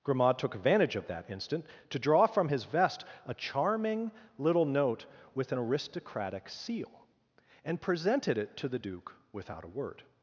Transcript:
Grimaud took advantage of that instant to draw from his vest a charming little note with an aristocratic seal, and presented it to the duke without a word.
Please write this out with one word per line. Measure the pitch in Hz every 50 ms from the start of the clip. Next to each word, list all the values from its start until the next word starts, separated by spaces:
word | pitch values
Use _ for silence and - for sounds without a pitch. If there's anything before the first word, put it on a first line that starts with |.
| _
Grimaud | - 135 127 123 127 127
took | - - 127 -
advantage | 104 90 131 185 214 180 - -
of | 104 90
that | - 87 82 85 -
instant | 101 98 - - 143 170 156 - - - - _
to | - 135
draw | 113 143 151 170 214
from | 220 220 208 175
his | 143 147 127 107
vest | - 139 165 185 - - - - - - - -
a | - 120
charming | - - - - 139 151 190 220 220 220 220 220 220 226 220 - - - - _
little | - 135 160 170 175 160
note | 143 135 143 143 127 113 - - - - - - - _
with | 131 131 -
an | 139
aristocratic | 127 120 113 131 147 - - - 175 - - - 113 101 95 95 95 - -
seal, | - - - - 233 214 - - - - - _ _ _ _ _ _ _ _ _ - - _
and | 160 170 -
presented | - - 175 165 160 190 247 285 - - 127 107
it | 107 - -
to | - - 131
the | 123
duke | 120 107 98 92 87 - - - _ _ _
without | - 104 92 - 85 82 80
a |
word. | 85 92 131 135 90 - - - _ _ _